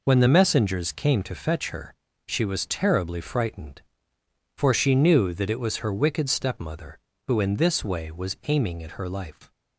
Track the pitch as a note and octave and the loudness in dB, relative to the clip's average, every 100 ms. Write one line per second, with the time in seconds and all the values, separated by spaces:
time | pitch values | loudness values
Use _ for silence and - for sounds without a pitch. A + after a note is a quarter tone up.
0 | - C3 B2 D#3+ F#3+ C#3+ G2+ F#2 F2 - | 4 6 6 6 6 4 2 0 -6 -2
1 | D3 A#2+ - F2+ - E3 - D#2 - _ | 0 0 -2 -6 -4 -4 -4 -10 -12 _
2 | _ _ - - G#2 F#2+ - - G3+ B2 | _ _ -10 -4 -2 -2 -6 -2 2 2
3 | E2+ F2 - B2 A#2 - D2+ - _ _ | 0 -6 -4 -2 -2 -6 -14 -14 _ _
4 | _ _ _ _ _ - C#3 A#2+ C#3 C3 | _ _ _ _ _ 0 2 2 2 4
5 | D#3+ D#3 F#2+ F2 G2 A#2 A#2 - A2+ G2 | 6 6 4 -2 -2 -2 -4 -4 -4 0
6 | D3+ - C#3 - C3 - D#2+ D#2+ D2 - | 0 0 -4 -2 -4 -4 -8 -8 -14 -18
7 | _ _ - A#2 G2 G#2 E3+ - G#2+ F2 | _ _ -2 2 2 2 0 0 -4 -4
8 | D#2+ E2 F#2 - - D3+ G2+ E2 D#2+ - | -6 -6 -6 -6 -2 0 0 -4 -10 -8
9 | F2+ F#2+ F2+ - - _ _ | -6 -6 -8 -12 -20 _ _